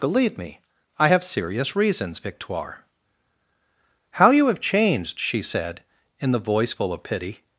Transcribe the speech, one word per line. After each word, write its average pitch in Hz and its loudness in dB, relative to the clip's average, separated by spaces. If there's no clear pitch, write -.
Believe 208 0
me, 87 -12
I 151 4
have 180 4
serious 104 -4
reasons, 190 -2
Victoire." 87 -8
"How 196 8
you 285 6
have 208 -2
changed!" 180 0
she - -2
said, 85 -6
in 135 0
the 120 2
voice 110 0
full 92 -2
of 82 -8
pity. 95 -6